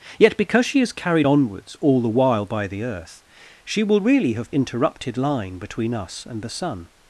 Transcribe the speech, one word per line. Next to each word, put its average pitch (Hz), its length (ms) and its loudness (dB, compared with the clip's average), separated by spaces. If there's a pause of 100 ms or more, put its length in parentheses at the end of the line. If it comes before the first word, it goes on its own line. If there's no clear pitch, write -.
(180)
Yet 208 200 6
because 226 280 2
she 277 160 0
is 240 100 0
carried 165 360 0
onwards 131 560 0
all 135 200 4
the 117 80 0
while 117 360 2
by 104 220 -4
the 101 160 -8
earth, 92 400 -10 (420)
she 214 180 -2
will 208 180 4
really 214 320 4
have 113 200 -6
interrupted 123 640 -2
line 123 420 -4
between 113 360 -4
us 98 340 -10
and 110 140 -8
the 117 80 -10
sun. 104 380 -8 (220)